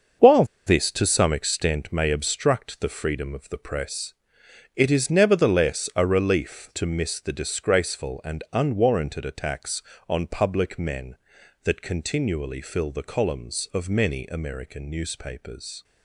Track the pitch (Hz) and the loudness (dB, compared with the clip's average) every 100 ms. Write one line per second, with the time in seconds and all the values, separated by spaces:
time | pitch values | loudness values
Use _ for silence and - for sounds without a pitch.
0 | _ _ 247 285 151 _ - 82 - - | _ _ 10 10 4 _ 4 4 4 0
1 | 104 - 87 73 - - 82 76 - 85 | 0 4 4 2 -2 -2 0 0 -2 0
2 | 78 76 - - 147 127 - - 76 - | 0 0 -2 -2 0 0 -4 -6 -6 -4
3 | 82 71 69 69 - - - 71 67 - | -4 -2 -6 -8 -10 -12 -8 -8 -6 -8
4 | - _ _ _ - - _ - 131 139 | -12 _ _ _ -20 -20 _ -2 2 2
5 | 131 170 208 190 143 90 76 - - - | 2 4 4 6 4 4 2 0 -4 0
6 | 90 95 98 92 - - - - 87 82 | 2 2 4 0 0 -14 -14 -6 -2 -2
7 | 78 - - 76 78 - - 95 85 - | -4 -4 -6 -6 -6 -4 2 2 0 -8
8 | 71 65 78 78 - 113 147 101 120 - | -8 -8 -8 -10 -4 -2 -2 2 2 2
9 | 73 - 69 - 78 69 - - - - | -2 -6 -10 -6 -6 -6 -8 -10 -10 -20
10 | - 85 85 - 98 92 90 - 82 67 | -4 -2 -2 0 0 0 -2 -2 -4 -4
11 | 64 64 _ - - _ - - - 92 | -8 -18 _ -20 -20 _ -4 -4 -4 -6
12 | - 147 127 80 69 65 - 90 76 71 | -2 -2 -2 -2 -6 -10 -6 -4 -4 -6
13 | - - 98 67 58 - - 95 90 107 | -6 -2 -2 -2 -8 -10 -6 -6 -2 0
14 | 101 67 64 82 76 65 64 73 71 80 | 0 -2 -6 -8 -6 -8 -12 -12 -8 -6
15 | 80 - 69 64 - - - - _ _ | -6 -10 -12 -12 -14 -14 -14 -16 _ _